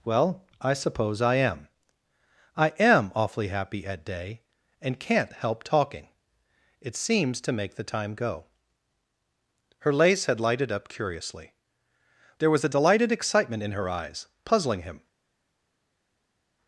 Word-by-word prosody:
Well, 170 +11 +1
I 130 +1 +1
suppose 110 -6 -2
I 120 +1 +4
am. 105 - +1 0.9
I 155 0 +4
am 215 - +7
awfully 110 -1 -1
happy 95 +1 -6
at 95 -5 -8
day, 95 +6 -9 0.4
and 130 -2 -4
can't 225 -2 +1
help 115 -2 -4
talking. 150 -2 0 0.7
It - - -10
seems 160 - +1
to - - -2
make 100 -5 -5
the - - -7
time 105 -2 -5
go." 115 -1 -5 1.3
Her 150 - +1
lace 180 +6 +5
had 120 - 0
lighted 120 +3 0
up 100 0 -5
curiously. - - -8 0.9
There 155 - +4
was 150 -1 +3
a 155 - +2
delighted 195 +12 +5
excitement 210 - +1
in 105 0 -5
her 100 -2 -4
eyes, 90 -2 -7 0.2
puzzling 125 - +1
him. 90 -5 -14
120 Hz, 135 wpm, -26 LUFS, 105-155 Hz, 1.3 s, am